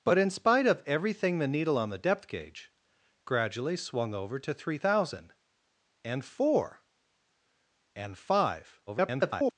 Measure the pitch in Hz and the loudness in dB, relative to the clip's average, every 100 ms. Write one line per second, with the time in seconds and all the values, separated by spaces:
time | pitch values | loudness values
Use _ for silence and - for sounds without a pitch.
0 | - 180 196 185 226 247 254 170 - 147 | 4 4 4 2 4 4 4 2 0 0
1 | 208 202 185 175 139 147 160 135 107 95 | 0 0 0 0 0 0 2 0 0 -2
2 | 170 202 - 92 78 - - _ _ _ | 0 0 -2 -10 -10 -16 -20 _ _ _
3 | _ _ - 123 110 113 139 175 - 123 | _ _ -2 0 0 -4 -4 -6 -4 -4
4 | 117 104 98 131 - - - 151 196 208 | -2 -4 -6 -8 -8 -6 -6 -2 2 2
5 | 170 87 85 _ _ _ _ _ _ _ | 0 -6 -16 _ _ _ _ _ _ _
6 | 113 131 - - 285 254 95 - _ _ | -8 -8 -8 -2 2 2 0 -10 _ _
7 | _ _ _ _ _ _ _ _ _ - | _ _ _ _ _ _ _ _ _ -14
8 | 101 92 - 196 147 80 - - - 104 | -12 -14 0 2 2 -2 -12 -20 -10 -2
9 | 185 131 180 - 269 | -2 0 -2 0 -2